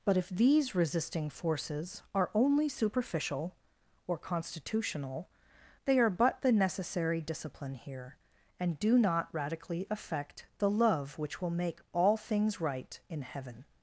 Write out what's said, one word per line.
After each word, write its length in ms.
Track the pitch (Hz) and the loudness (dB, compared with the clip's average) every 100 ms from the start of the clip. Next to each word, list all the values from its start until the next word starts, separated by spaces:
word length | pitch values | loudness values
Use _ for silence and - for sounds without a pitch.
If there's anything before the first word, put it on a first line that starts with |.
But 140 | - 185 | 4 2
if 120 | 180 | 0
these 460 | 180 247 302 269 | 2 4 4 2
resisting 540 | 185 160 175 - 165 151 | 2 2 0 -2 -4 -6
forces 720 | - 170 151 - 147 175 - - | -4 -4 -2 -4 -6 -6 -12 -6
are 160 | 196 190 | -2 0
only 340 | 214 277 285 302 | 2 4 4 2
superficial, 840 | - 214 254 240 156 - 139 170 _ _ _ _ _ - | 0 0 0 -2 -4 -2 -4 -6 _ _ _ _ _ -6
or 100 | 170 | -6
constitutional, 1120 | - 175 165 160 - 220 214 151 139 135 185 _ _ - - _ | -2 -4 -4 -10 -4 -4 -2 -6 -6 -8 -10 _ _ -20 -20 _
they 140 | - 262 | 0 4
are 100 | 226 | 4
but 320 | 180 247 - | 4 2 4
the 100 | 254 | 2
necessary 720 | 220 190 - 175 180 165 165 | 4 2 0 -4 -2 0 -2
discipline 540 | 156 156 147 - 135 | -4 -8 -8 -10 -10
here, 440 | 131 - 131 127 - _ _ _ _ | -10 -10 -12 -12 -18 _ _ _ _
and 200 | 180 156 | -2 0
do 180 | 208 247 | 4 6
not 300 | 208 170 160 | 6 2 -2
radically 520 | 160 143 165 - 170 190 | -4 -4 -6 -6 -6 -4
affect 560 | 208 - 151 143 - - _ | -6 -4 -6 -6 -14 -20 _
the 120 | 202 | 0
love 480 | 208 233 156 139 - | 4 4 2 -2 -6
which 220 | 151 - | -6 -4
will 100 | 175 | -2
make 300 | 170 175 - _ | 0 -2 -4 _
all 220 | 175 185 | 2 4
things 460 | 220 - 208 214 202 | 2 0 0 0 0
right 380 | 156 131 - - _ | -2 -4 -8 -16 _
in 140 | 156 | -8
heaven. 420 | 131 143 131 113 - _ | -6 -8 -10 -14 -18 _